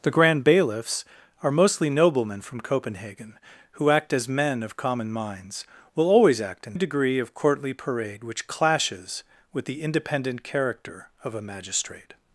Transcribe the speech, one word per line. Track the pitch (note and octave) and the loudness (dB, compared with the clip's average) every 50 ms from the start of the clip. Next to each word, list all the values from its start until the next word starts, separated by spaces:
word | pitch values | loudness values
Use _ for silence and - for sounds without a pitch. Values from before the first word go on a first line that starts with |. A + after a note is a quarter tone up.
| - | 0
The | D#3 | 2
Grand | - D#3+ E3 D#3+ D#3+ C#3+ B2 | 4 6 6 6 4 4 6
Bailiffs | C#3+ E3 G3 F3 A#2+ G#2 A2+ A#2 - - - - _ - - - _ _ _ - | 6 6 6 4 2 -2 -4 -6 -6 -8 -8 -8 _ -20 -20 -20 _ _ _ -2
are | C#3+ | 0
mostly | C#3+ D#3 F#3 G3+ - - E3 | 4 4 4 4 4 0 -2
noblemen | D3+ C#3 D3 E3 F3 D3 C3 A2+ G#2+ G2+ G2+ | 0 4 4 4 4 4 2 -2 -2 -6 -10
from | - - B2+ A#2 | -12 -12 -12 -12
Copenhagen, | - - C#3 C3 - A#2+ G#2 F#2 G#2 G#2 G2 - A2+ G#2+ - - _ - - - - _ _ | -4 -2 -2 -2 -2 -4 -10 -10 -12 -14 -14 -16 -18 -18 -20 -20 _ -20 -20 -20 -20 _ _
who | - D3+ D3 | 0 2 4
act | D3 D3+ - _ D3+ | 4 2 2 _ -2
as | C3 A2+ | -2 0
men | B2 C3 C#3 D3 D3 C3+ A#2 A2 | -2 -2 0 0 0 -2 -4 -6
of | G#2+ - | -8 -8
common | - - C3 B2+ A#2+ A2 A2 | -6 -4 -2 -2 -2 -4 -4
minds | A2 A2+ A2 G#2 G2 F#2+ F#2 F#2+ - - - _ - - - _ _ | -4 -6 -6 -6 -8 -10 -12 -14 -14 -14 -14 _ -20 -20 -20 _ _
will | D#3 D#3+ F3 | 0 4 6
always | G3 A#3 A#3 E3 B2 G#2+ | 6 8 8 8 6 4
act | G#2+ F#2+ F2+ _ - | -2 -8 -8 _ -14
in | A2+ G#2 | -12 -4
a | |
degree | F3 F#3+ D#3 C#3+ C#3+ C3+ B2+ C3 C3 | -4 -4 -2 0 0 0 2 0 0
of | A#2+ - _ | -2 -4 _
courtly | - - D3 C#3+ C3+ C#3 C3+ B2+ | 0 2 2 2 2 -4 -10 -10
parade | - - D3 B2 A#2 A2 G#2 G2+ G#2 A#2+ | -6 -6 -6 -4 -4 -6 -6 -10 -12 -12
which | A2+ A2 - - | -10 -10 -10 -10
clashes | - - - D#3+ D#3 D#3+ D3 - - G#2 F2+ F#2 - - - - _ _ _ _ _ - | -10 -4 0 2 2 2 2 0 -4 -6 -10 -12 -14 -14 -14 -14 _ _ _ _ _ -8
with | C#3 A#2+ | -8 -6
the | - C3 D3+ D#3 | -6 -8 -6 -6
independent | D#3 D#3 D#3 D3+ - D3+ C#3 B2+ C3 B2 B2 - | -2 -2 -2 -2 0 -4 -2 -2 -4 -6 -6 -10
character | - - C#3+ C3+ B2 A2+ _ _ - E2+ F#2 - - _ _ - | -6 -4 -2 -2 -2 -4 _ _ -16 -16 -16 -18 -20 _ _ -12
of | C3+ G#2+ | -8 -8
a | A2 G#2 | -8 -10
magistrate. | G2+ G2 F#2+ F#2 F#2+ F2+ - - - F2 E2+ - _ - _ _ _ | -10 -12 -12 -10 -4 -4 -4 -4 -6 -14 -18 -18 _ -20 _ _ _